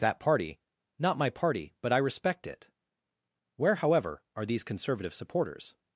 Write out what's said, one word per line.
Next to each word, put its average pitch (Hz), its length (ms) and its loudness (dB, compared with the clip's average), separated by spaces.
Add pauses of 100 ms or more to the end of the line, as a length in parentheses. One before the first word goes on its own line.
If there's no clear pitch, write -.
That 110 180 2
party 95 400 0 (420)
not 165 160 2
my 135 140 0
party, 113 500 -2
but 120 100 0
I 123 60 6
respect 139 480 0
it. - 240 -12 (840)
Where, 185 200 2
however, 147 480 0 (120)
are 110 100 -4
these 113 180 0
Conservative 101 520 -4
supporters? - 600 -4 (200)